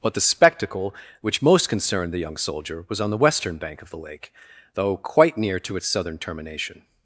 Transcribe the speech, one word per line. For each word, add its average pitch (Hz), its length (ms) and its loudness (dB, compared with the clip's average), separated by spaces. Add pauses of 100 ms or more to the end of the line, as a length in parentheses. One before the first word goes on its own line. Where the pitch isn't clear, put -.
But 113 140 0
the - 60 -2
spectacle - 720 2 (260)
which 107 200 -2
most 165 280 6
concerned 92 440 -2
the 90 60 -4
young 78 180 -6
soldier 80 520 -8
was 101 100 -6
on 104 120 -2
the 110 100 0
western 131 360 2
bank 78 240 -10
of 80 100 -18
the 82 80 -12
lake, 76 340 -16 (400)
though 98 240 0
quite - 400 4
near 101 220 -2
to 98 180 -8
its - 100 -6
southern 85 300 -4
termination. 78 680 -10 (220)